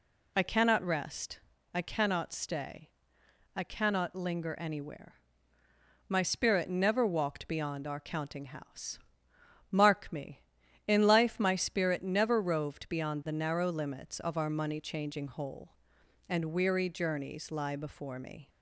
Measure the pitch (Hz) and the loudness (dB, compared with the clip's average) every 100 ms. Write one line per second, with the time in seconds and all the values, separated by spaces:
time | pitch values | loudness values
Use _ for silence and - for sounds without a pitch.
0 | _ _ _ - 185 220 233 220 175 156 | _ _ _ -2 0 4 4 4 2 -2
1 | 147 - - - _ _ _ 180 - - | -2 -10 -12 -14 _ _ _ -4 -4 0
2 | 208 180 - - - 156 135 - 151 _ | 2 2 -2 -8 -6 -4 -6 -12 -18 _
3 | _ _ _ _ _ 185 180 - 214 196 | _ _ _ _ _ -8 -8 0 2 2
4 | 180 185 180 170 160 - 165 151 143 - | 0 -2 -2 -2 -4 -6 -4 -6 -8 -12
5 | - _ _ _ _ _ _ _ _ _ | -16 _ _ _ _ _ _ _ _ _
6 | _ 190 180 - 233 196 - 180 196 226 | _ 0 0 2 4 4 2 2 2 4
7 | 226 165 143 - - 160 147 143 143 143 | 2 2 0 -4 -6 -2 -2 -4 -6 -6
8 | - 160 143 143 139 143 - - - - | -4 -4 -4 -8 -10 -14 -16 -12 -10 -10
9 | - _ _ _ - - _ 190 208 196 | -16 _ _ _ -20 -20 _ 6 6 6
10 | - 151 139 143 _ _ _ _ - 208 | -4 -10 -10 -16 _ _ _ _ 2 6
11 | 208 220 240 - 196 185 - 202 185 180 | 8 8 6 2 0 2 -2 0 2 0
12 | 190 190 220 233 180 156 147 - - 165 | 0 0 2 2 2 0 -2 -6 -6 -2
13 | 156 147 151 156 160 170 180 160 143 135 | -2 -2 -2 -2 0 0 0 0 -4 -6
14 | 160 - 170 160 151 151 151 151 - 156 | -10 -6 -4 -2 0 0 -2 -4 -6 -6
15 | 147 147 143 - 139 - - _ _ _ | -4 -6 -8 -6 -8 -8 -16 _ _ _
16 | _ _ - 175 160 170 185 185 185 170 | _ _ -4 -2 0 2 2 2 0 0
17 | 170 147 135 147 - 156 143 143 147 - | 0 0 -4 -8 -6 -4 -2 -4 -6 -8
18 | 139 127 127 165 135 _ | -8 -8 -10 -14 -18 _